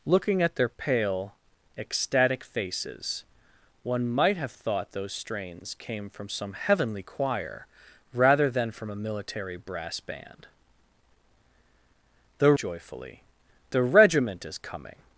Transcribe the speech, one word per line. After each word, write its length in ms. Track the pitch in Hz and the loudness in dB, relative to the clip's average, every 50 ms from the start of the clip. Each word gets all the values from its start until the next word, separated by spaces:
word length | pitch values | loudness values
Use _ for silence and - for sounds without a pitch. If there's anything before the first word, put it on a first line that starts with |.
| _ | _
Looking 360 | 143 160 - - - 196 185 | 2 2 2 4 2 2 2
at 140 | 170 165 - | 2 0 2
their 140 | - 127 113 | 0 0 0
pale, 680 | _ - - 151 131 117 107 101 95 92 98 101 - _ _ _ _ _ _ _ _ | _ -6 -2 0 2 2 2 2 0 -2 -4 -6 -10 _ _ _ _ _ _ _ _
ecstatic 680 | - 107 _ - - - - 135 131 127 127 131 127 - | -12 -8 _ -4 -4 -4 0 4 4 4 4 2 -2 -6
faces, 800 | - - 117 101 92 - - - - 62 - - - - - - _ _ _ _ _ _ _ _ _ _ _ _ | -8 -6 -4 -4 -4 -6 -8 -8 -10 -10 -10 -10 -10 -10 -10 -12 _ _ _ _ _ _ _ _ _ _ _ _
one 260 | 123 123 123 123 120 | -2 -2 0 0 0
might 260 | 117 131 156 196 208 | 2 2 2 2 2
have 160 | 175 147 120 | 0 -4 -8
thought 380 | - - - 113 104 95 95 _ - | -8 -8 -4 -2 -2 -2 -4 _ -6
those 180 | 98 98 98 | -8 -6 -6
strains 640 | - - - - 110 104 95 90 85 87 95 - - | -8 -10 -8 -8 -8 -8 -8 -8 -12 -12 -12 -14 -14
came 300 | _ - - 113 104 101 | _ -10 -8 -8 -8 -8
from 220 | 101 - - 104 101 | -10 -12 -14 -12 -10
some 240 | - - 104 101 98 | -8 -8 -8 -8 -8
heavenly 480 | - - - 202 185 147 113 107 101 | -8 0 0 2 2 2 -2 -2 -6
choir 640 | 92 - - - 139 135 123 104 92 - 52 - - _ _ - - - - _ _ _ - | -10 -12 -6 -4 -2 -2 -2 -4 -4 -8 -10 -14 -16 _ _ -20 -20 -20 -20 _ _ _ 2
rather 360 | 120 127 131 143 143 147 135 | 6 6 6 8 6 4 2
than 220 | 120 127 117 113 | 2 0 -2 -2
from 180 | 107 - 110 107 | -4 -8 -8 -8
a 60 | 101 | -6
military 600 | 101 104 110 107 104 98 - - 110 98 92 90 | -6 -4 -4 -4 -6 -8 -8 -8 -8 -6 -6 -8
brass 420 | 87 - - 92 85 82 85 - - | -10 -10 -8 -8 -8 -6 -8 -8 -10
band. 480 | _ - - 69 - - - - - - _ _ _ _ _ _ _ _ _ _ _ _ _ _ _ _ _ _ _ _ _ _ _ _ _ _ _ _ _ _ _ _ _ _ _ _ _ | _ -10 -12 -12 -12 -18 -20 -20 -20 -20 _ _ _ _ _ _ _ _ _ _ _ _ _ _ _ _ _ _ _ _ _ _ _ _ _ _ _ _ _ _ _ _ _ _ _ _ _
"The 160 | _ 143 143 147 | _ 6 6 6
joyfully. 680 | 135 - 95 87 85 - - 67 64 64 65 - - _ _ _ _ _ _ _ _ _ _ | 6 2 -6 -8 -8 -10 -12 -12 -12 -12 -14 -16 -18 _ _ _ _ _ _ _ _ _ _
"The 140 | - 131 123 | 0 0 2
regiment 640 | 123 143 202 220 185 160 147 127 110 92 - - | 6 10 10 10 10 8 2 2 2 -4 -8 -10
is 100 | 78 73 | -12 -12
coming!" 460 | - - - - 82 64 52 - - - _ _ | -12 -12 -10 -12 -10 -12 -14 -18 -20 -20 _ _